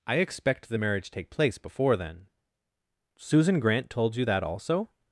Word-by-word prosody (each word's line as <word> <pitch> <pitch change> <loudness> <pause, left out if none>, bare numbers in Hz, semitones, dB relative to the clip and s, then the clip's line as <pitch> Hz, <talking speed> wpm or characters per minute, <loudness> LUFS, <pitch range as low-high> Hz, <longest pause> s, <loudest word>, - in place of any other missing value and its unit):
I - - +1
expect 135 -8 0
the 115 - -2
marriage 105 -4 -1
take - - -10
place - - +1
before 135 -3 +1
then. 90 +1 -11 0.9
Susan 160 +4 +4
Grant 115 0 +1
told 115 -1 -1
you 125 +1 0
that 95 -5 +1
also?" 185 - -3
115 Hz, 165 wpm, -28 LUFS, 105-150 Hz, 0.9 s, Susan